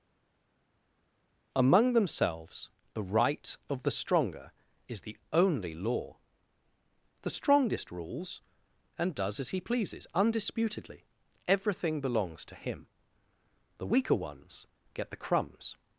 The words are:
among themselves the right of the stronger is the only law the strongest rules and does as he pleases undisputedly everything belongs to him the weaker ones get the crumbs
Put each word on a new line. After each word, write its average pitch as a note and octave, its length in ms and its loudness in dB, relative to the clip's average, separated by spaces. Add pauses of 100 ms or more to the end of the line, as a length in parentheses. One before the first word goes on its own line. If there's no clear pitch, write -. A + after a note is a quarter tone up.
(1500)
among E3 360 6
themselves F2 760 0 (240)
the G#2+ 100 -4
right A2 540 0 (120)
of C3+ 140 -4
the C3+ 80 2
stronger F2 640 0 (340)
is A2+ 140 -6
the - 160 -12 (160)
only C#3+ 400 2
law E2+ 440 -4 (1040)
the - 80 -4
strongest C4+ 600 2
rules F2+ 500 -6 (580)
and E3+ 160 -2
does G2+ 240 -2
as C3 100 -2
he F#3 100 -2
pleases A3 540 -2
undisputedly G#3+ 920 0 (420)
everything F3 540 0
belongs G#2+ 440 0
to - 100 -12
him G2+ 300 -8 (920)
the G2 80 -4
weaker F#3+ 300 2
ones D#2 520 -6 (280)
get - 160 -6
the - 100 -12
crumbs - 560 -4 (220)